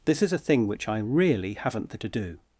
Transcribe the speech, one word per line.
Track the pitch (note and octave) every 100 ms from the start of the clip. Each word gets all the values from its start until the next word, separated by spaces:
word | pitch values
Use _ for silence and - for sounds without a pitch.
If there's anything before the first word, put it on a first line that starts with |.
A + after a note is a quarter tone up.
This | - D#3
is | G3
a | F3
thing | - C#3 G#2
which | G#2 -
I | G#2+
really | G#2+ D3 F#3 A2 F#2+
haven't | G#2 B2+ A2+ -
the | -
to | G#2+
do." | A#2+ F#2 D#2+ _